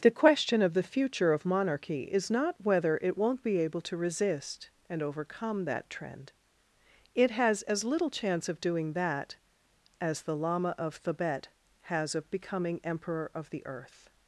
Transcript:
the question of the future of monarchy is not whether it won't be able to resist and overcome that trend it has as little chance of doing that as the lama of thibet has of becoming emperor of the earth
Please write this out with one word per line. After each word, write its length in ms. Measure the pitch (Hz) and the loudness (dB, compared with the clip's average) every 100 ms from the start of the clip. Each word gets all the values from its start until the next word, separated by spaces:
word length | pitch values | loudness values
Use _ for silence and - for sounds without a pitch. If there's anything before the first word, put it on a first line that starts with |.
the 80 | 233 | 6
question 540 | - 311 294 - 220 | 8 6 6 2 4
of 100 | 185 | 4
the 80 | 175 | 2
future 500 | 180 262 269 - 170 | -2 -2 -2 2 2
of 140 | 151 | 4
monarchy 600 | 180 185 196 147 - 147 | 2 0 2 -2 -4 -6
is 260 | - 196 185 | -2 -2 0
not 240 | 233 311 - | 0 0 -2
whether 380 | 208 185 160 156 | 2 4 4 2
it 160 | 185 185 | 0 0
won't 260 | 220 262 | 0 0
be 140 | 233 185 | 0 0
able 240 | 160 170 | 0 -2
to 160 | - 170 | -6 -4
resist 720 | 175 165 202 147 - - - _ _ | -4 0 0 0 -6 -14 -16 _ _
and 140 | 170 | -4
overcome 640 | 147 147 151 - 226 208 | -4 -4 -10 -8 -4 -2
that 240 | 170 120 - | -2 -4 -6
trend 420 | - 139 - 135 _ _ _ _ _ _ - _ | -12 -12 -14 -18 _ _ _ _ _ _ -20 _
it 160 | - 247 | 2 2
has 320 | 220 240 208 | 4 2 2
as 200 | - 208 | 0 -2
little 260 | 226 320 330 | 0 0 0
chance 380 | - 208 170 175 | -2 0 0 -2
of 140 | 160 | -2
doing 320 | 175 170 156 | -2 0 -2
that 420 | 160 180 139 - - _ _ _ _ _ _ | -2 -2 -2 -6 -16 _ _ _ _ _ _
as 220 | 165 156 | -4 -2
the 160 | - 151 | -4 -2
lama 360 | 165 175 180 - | 0 0 -2 -2
of 160 | 160 | -6
thibet 540 | - 175 156 170 135 - _ _ _ | -4 -6 -2 -2 -2 -8 _ _ _
has 340 | - 170 151 | -4 -4 -2
of 160 | 160 - | -4 -4
becoming 480 | 190 - 190 175 170 | -8 -4 -4 -2 -2
emperor 440 | 170 165 - 160 156 | -4 -4 -4 -6 -6
of 140 | 160 151 | -8 -8
the 160 | 151 - | -10 -8
earth 420 | 127 127 - - _ | -12 -14 -20 -20 _